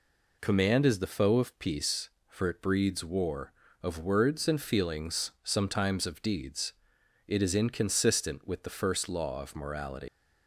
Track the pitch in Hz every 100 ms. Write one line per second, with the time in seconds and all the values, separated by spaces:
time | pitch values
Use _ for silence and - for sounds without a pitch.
0 | _ _ _ _ - 98 95 123 143 101
1 | - - 101 120 123 _ 95 71 - -
2 | - _ _ - 90 82 95 95 98 90
3 | 82 95 85 69 67 _ _ _ 90 80
4 | 87 101 123 156 - 156 - 107 87 78
5 | 78 - - _ - - 98 - 98 92
6 | 90 82 110 92 65 - - _ _ _
7 | _ _ - 104 98 101 117 - 104 -
8 | 117 - - 67 - 87 - - 95 90
9 | - 87 76 65 76 80 71 73 69 67
10 | 71 _ _ _